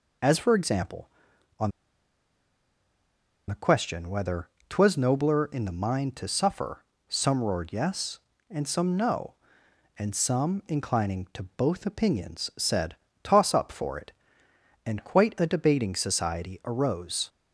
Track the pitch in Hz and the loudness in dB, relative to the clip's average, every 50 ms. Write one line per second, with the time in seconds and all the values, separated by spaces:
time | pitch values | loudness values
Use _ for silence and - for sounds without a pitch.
0 | _ _ _ _ - 135 160 - - 247 233 208 170 - 113 92 87 - 90 85 | _ _ _ _ 2 4 4 4 4 4 4 4 2 0 0 0 0 -4 -8 -14
1 | - _ _ _ _ _ _ _ _ _ _ _ 110 104 - _ _ _ _ _ | -14 _ _ _ _ _ _ _ _ _ _ _ -2 -2 -2 _ _ _ _ _
2 | _ _ _ _ _ _ _ _ _ _ _ _ _ _ _ _ _ _ _ _ | _ _ _ _ _ _ _ _ _ _ _ _ _ _ _ _ _ _ _ _
3 | _ _ _ _ _ _ _ _ _ - 104 _ - - 165 - - - - 85 | _ _ _ _ _ _ _ _ _ -10 -10 _ 4 4 4 4 2 -6 -8 -8
4 | 85 87 98 101 98 92 90 87 - _ _ _ _ _ - - 196 208 - 147 | -6 -4 -4 -2 -2 0 -2 -2 -4 _ _ _ _ _ 4 6 6 6 6 4
5 | 127 127 135 139 143 151 151 147 151 143 - 131 107 95 85 87 98 113 131 135 | 4 2 4 4 2 2 2 2 0 -2 -4 -4 -4 -4 -4 -4 -2 -2 -2 -2
6 | 139 139 131 - 95 - - - 190 196 - - - - - - _ _ _ _ | -2 -4 -6 -8 -8 -6 -2 2 0 0 0 0 -8 -8 -8 -14 _ _ _ _
7 | _ _ - - - 143 139 131 117 104 92 87 85 82 - 104 139 185 190 - | _ _ -6 0 0 2 2 2 0 0 0 -2 -4 -4 -4 -2 -2 -2 -2 -6
8 | - - - - _ _ _ _ _ _ 196 151 147 143 - 175 175 180 180 185 | -8 -10 -10 -14 _ _ _ _ _ _ -6 -6 -6 -2 -2 -2 0 0 0 0
9 | 220 247 - - - - _ _ _ _ _ _ _ _ _ _ _ _ _ - | 0 0 -2 -4 -6 -10 _ _ _ _ _ _ _ _ _ _ _ _ _ -8
10 | 104 104 101 - - - 127 127 139 165 190 196 - - 165 143 - - - 113 | -8 -6 -4 -4 -2 0 0 0 0 -2 -2 -4 -4 -4 -4 -4 0 0 0 2
11 | 104 98 95 95 92 - _ - 95 - _ - 120 147 180 - - 196 - - | 2 0 -2 -4 -6 -10 _ -12 -12 -12 _ 0 0 0 0 -2 -6 -8 -2 0
12 | 220 208 151 98 82 78 80 - - - _ - - - 120 92 82 80 - _ | 0 2 2 0 -4 -8 -10 -10 -10 -10 _ -4 -2 0 0 0 -2 -4 -8 _
13 | _ _ _ _ _ - 196 208 202 - - 147 - - - - - - - - | _ _ _ _ _ 6 6 6 6 6 0 0 -2 -2 -8 -8 -6 -6 -6 -8
14 | - - _ _ _ _ _ _ _ _ _ _ _ _ _ _ _ 117 110 101 | -12 -16 _ _ _ _ _ _ _ _ _ _ _ _ _ _ _ -6 -6 -6
15 | - - - 185 208 220 - - 175 160 - 160 - 156 147 135 117 95 90 - | -6 4 6 6 6 6 2 -2 0 0 0 2 4 2 4 4 0 -2 -2 -4
16 | - 98 - - 90 82 85 85 87 92 95 - - 123 117 120 143 131 95 85 | -4 -4 -2 -2 -2 -2 -2 -4 -6 -8 -12 -10 -8 -6 -2 0 0 0 -2 -4
17 | 90 90 - - - - _ _ _ _ | -6 -8 -6 -6 -6 -8 _ _ _ _